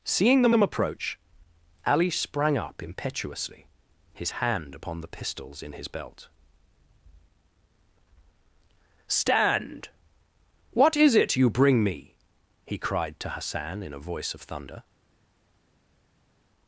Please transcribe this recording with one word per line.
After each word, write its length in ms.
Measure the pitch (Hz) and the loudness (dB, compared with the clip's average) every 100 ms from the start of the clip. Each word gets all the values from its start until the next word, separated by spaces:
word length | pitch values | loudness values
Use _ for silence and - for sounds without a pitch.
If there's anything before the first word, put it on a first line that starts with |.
Seeing 380 | - - 226 269 | -4 2 4 6
them 120 | 247 | 6
them 120 | 233 | 4
approach, 560 | 208 - 87 78 - - _ - - _ _ _ - | 2 0 -2 -2 -8 -10 _ -20 -20 _ _ _ 0
Ali 240 | 147 180 | 2 2
sprang 480 | - - 147 151 135 | -2 -6 0 2 0
up 240 | 82 - | -2 -10
impetuously, 840 | 85 - 135 - 76 71 - - - _ _ _ _ | -12 -6 -6 -6 -8 -8 -10 -12 -20 _ _ _ _
his 180 | - 87 | -8 -8
hand 460 | - 120 101 73 | -4 -2 -2 -6
upon 260 | 69 - 82 | -10 -8 -8
the 60 | 76 | -10
pistols 540 | - - - 67 69 | -10 -10 -10 -14 -12
in 120 | 73 | -12
his 140 | 71 71 | -12 -10
belt. 420 | 78 65 - - _ _ _ _ _ _ _ - - _ _ _ _ _ _ _ _ _ - _ _ _ _ _ _ _ _ _ | -10 -10 -14 -20 _ _ _ _ _ _ _ -20 -20 _ _ _ _ _ _ _ _ _ -20 _ _ _ _ _ _ _ _ _
"Stand!... 840 | - - 226 208 120 - - - _ _ _ _ _ _ _ _ | -2 2 4 4 2 -4 -14 -16 _ _ _ _ _ _ _ _
what 260 | - 294 294 | 4 4 6
is 180 | 302 | 6
it 200 | 226 139 131 | 6 4 4
you 120 | 127 | 4
bring 340 | 110 139 123 | 6 6 6
me?" 320 | 101 78 - _ _ _ _ _ | 2 -2 -14 _ _ _ _ _
he 120 | - 101 | -8 -6
cried 420 | - 92 80 76 | -2 -2 -2 -6
to 100 | 95 | -8
Hassan 540 | - - 82 76 95 | -6 -6 -6 -6 -8
in 100 | 87 | -8
a 60 | 71 | -8
voice 340 | 80 82 76 | -8 -6 -8
of 80 | 73 | -10
thunder. 420 | - 76 71 95 _ _ _ _ _ _ _ _ _ _ _ _ _ _ _ _ _ _ | -10 -10 -10 -16 _ _ _ _ _ _ _ _ _ _ _ _ _ _ _ _ _ _